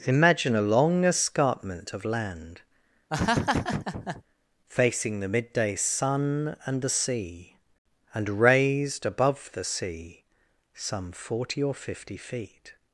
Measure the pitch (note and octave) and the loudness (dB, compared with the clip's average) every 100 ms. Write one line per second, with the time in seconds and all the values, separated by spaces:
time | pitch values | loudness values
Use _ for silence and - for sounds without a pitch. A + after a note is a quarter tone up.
0 | - C3+ E3+ E3+ C#3 A2 G#2 A2 D#3 F3+ | 2 6 6 4 2 2 4 4 4 4
1 | F3+ E3+ - - C#3 A#2 G2 F2 - G2+ | 2 2 -2 2 0 0 -6 -10 -10 -8
2 | A2 A2+ G#2 E2+ E2 F2+ _ _ _ _ | -4 -4 -4 -8 -14 -18 _ _ _ _
3 | _ D#3 A3 A#3+ - B3 - G3 - - | _ -2 0 2 0 -2 -2 -6 -6 -8
4 | - - _ _ _ _ _ - B2 - | -10 -12 _ _ _ _ _ 2 2 2
5 | A#2 G#2 G2 A2+ A#2 A#2+ G#2+ G2 - - | -4 -4 -2 -2 0 -2 0 0 -4 -2
6 | C3+ C#3 C#3+ D3 D3+ - - C3 C3 - | 0 0 0 -2 -4 -6 -4 -2 -2 -2
7 | - A#2+ F2 F2 F#2 _ _ _ _ _ | -2 -4 -6 -12 -18 _ _ _ _ _
8 | _ A2 G2+ G2+ A#2+ C3 C#3 C#3 C#3+ - | _ -4 -2 6 8 8 6 2 -2 -2
9 | A2+ F2+ C3+ C3+ - - F#2 - G2 E2 | -4 4 2 2 -8 -8 -6 -4 -6 -6
10 | E2 - _ _ _ _ _ - - G2+ | -12 -18 _ _ _ _ _ -12 -6 -6
11 | F2+ - - A2+ B2 - C#3 C3 - - | -6 -10 -6 -4 -4 -2 -2 -2 -8 -10
12 | - G2 - B2 G2+ _ - - _ | -10 -14 -8 -8 -10 _ -20 -20 _